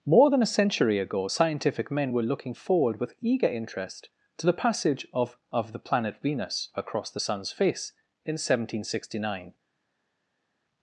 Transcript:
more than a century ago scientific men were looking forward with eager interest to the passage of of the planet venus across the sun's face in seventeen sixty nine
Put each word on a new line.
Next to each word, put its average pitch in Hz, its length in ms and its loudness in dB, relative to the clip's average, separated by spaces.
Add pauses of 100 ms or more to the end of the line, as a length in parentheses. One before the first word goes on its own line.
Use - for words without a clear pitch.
more 240 260 8
than 262 100 4
a 220 100 2
century 147 460 2
ago 98 300 -2
scientific 151 640 -2
men 139 220 -2
were 120 100 2
looking 127 320 -4
forward 123 460 0
with 123 200 -6
eager 254 280 2
interest 107 640 -6 (260)
to - 100 -2
the 175 60 6
passage 175 600 0
of 123 240 0 (160)
of 110 200 -2
the 110 80 -10
planet 113 420 -2
venus 139 540 -4
across - 340 -4
the 107 100 -8
sun's 98 320 -4
face - 420 0 (300)
in 156 140 -4
seventeen 117 480 0
sixty - 340 -6
nine 95 340 -6 (1300)